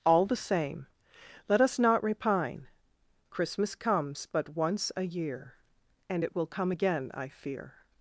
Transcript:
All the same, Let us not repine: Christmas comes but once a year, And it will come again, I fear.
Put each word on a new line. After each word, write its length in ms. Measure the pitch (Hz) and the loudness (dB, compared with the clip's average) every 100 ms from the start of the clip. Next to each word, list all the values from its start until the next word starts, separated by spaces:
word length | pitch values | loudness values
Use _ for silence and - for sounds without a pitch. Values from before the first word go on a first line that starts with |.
All 220 | 165 165 | 6 4
the 100 | 202 | 4
same, 520 | 247 - 180 143 - 135 _ _ - - - - | -2 0 -2 -2 -8 -14 _ _ -20 -20 -20 0
Let 140 | 208 | 4
us 160 | 262 - | 4 4
not 240 | 233 226 | 4 4
repine: 640 | 214 214 226 196 135 131 139 _ _ _ _ _ _ | 0 0 2 2 0 -6 -16 _ _ _ _ _ _
Christmas 460 | - 170 - 208 | -4 -2 -2 -4
comes 500 | - 240 185 143 143 | -2 0 0 0 -8
but 300 | - 160 151 | -4 -4 -2
once 360 | 156 160 202 - | -2 0 0 -4
a 80 | - | -4
year, 540 | 185 175 160 131 131 - _ _ _ _ - | -4 -4 -4 -6 -12 -20 _ _ _ _ -6
And 160 | 180 | -2
it 140 | - 180 | -2 -2
will 100 | 160 | -4
come 240 | - 180 | -2 -2
again, 420 | 170 190 160 131 | 0 0 0 -4
I 140 | - 135 | -8 -10
fear. 480 | - 139 135 135 - _ _ | -8 -10 -8 -12 -20 _ _